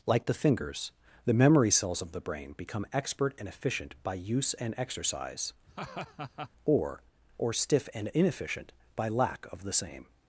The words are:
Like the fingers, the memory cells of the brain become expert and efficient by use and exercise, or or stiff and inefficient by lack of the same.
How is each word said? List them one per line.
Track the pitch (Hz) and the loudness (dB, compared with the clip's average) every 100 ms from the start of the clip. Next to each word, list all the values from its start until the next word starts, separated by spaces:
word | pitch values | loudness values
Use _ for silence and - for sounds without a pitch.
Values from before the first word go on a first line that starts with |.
| - | 2
Like | 117 | 0
the | - | 0
fingers, | 135 156 117 73 - - _ - - | 2 4 4 0 -8 -10 _ -20 -4
the | - | 2
memory | 113 139 156 110 | 8 10 10 8
cells | - 95 87 | 4 2 -4
of | 87 | -6
the | 87 | -8
brain | 87 76 69 | -6 -8 -8
become | 73 87 107 - | -12 -8 -6 -2
expert | 139 139 - 139 - | -2 -4 -2 -2 -2
and | 101 | -12
efficient | - 135 - 71 - | -4 -4 -4 -8 -8
by | - | -6
use | 95 95 123 135 | -6 -2 0 0
and | - 117 | -4 -4
exercise, | - 127 - - 71 65 65 - - - - - - 170 - 143 - 123 _ - | -4 -6 -4 -4 -4 -8 -8 -10 -10 -18 -12 -10 -10 -12 -12 -12 -12 -14 _ 2
or | 139 73 67 _ _ _ - | 2 2 -8 _ _ _ -4
or | 117 | -2
stiff | 110 - 143 - | -2 0 0 0
and | 110 104 | -8 -2
inefficient | 151 180 - 80 - - _ _ - | 2 0 0 -8 -8 -10 _ _ -6
by | 110 | -2
lack | 113 127 - - | 0 -2 -2 -14
of | 85 | -12
the | 98 | -4
same. | - 87 67 64 _ | -4 -4 -14 -20 _